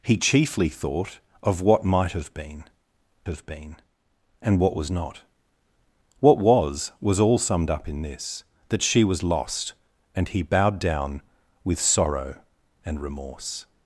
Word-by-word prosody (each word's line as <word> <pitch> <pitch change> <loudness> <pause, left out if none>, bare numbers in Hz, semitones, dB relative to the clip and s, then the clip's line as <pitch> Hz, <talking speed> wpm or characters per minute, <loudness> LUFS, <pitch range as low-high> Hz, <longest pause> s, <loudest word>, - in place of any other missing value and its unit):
He 115 - +2
chiefly 140 - +3
thought 80 - -6 0.2
of 100 -3 0
what 110 +4 +5
might 95 -1 +2
have - - -8
been 75 0 -13 0.6
have - - -9
been, 75 0 -14 0.7
and 100 -3 +2
what 95 +1 +2
was 75 -2 -5
not. 90 -2 -6 1.0
What - - +8
was, 70 -1 +3
was 100 0 +1
all 115 +3 +5
summed 90 -9 0
up 75 0 -4
in 75 0 -8
this: 70 -4 -8 0.3
that - - -1
she 115 - +5
was 95 -5 0
lost, 85 -1 -2 0.4
and 90 -1 -1
he 95 -4 -3
bowed 100 +4 +2
down 70 -6 -3 0.4
with - - -2
sorrow 70 -3 +2 0.5
and 75 -1 -6
remorse. 70 -2 -9
85 Hz, 145 wpm, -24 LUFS, 75-100 Hz, 1.0 s, What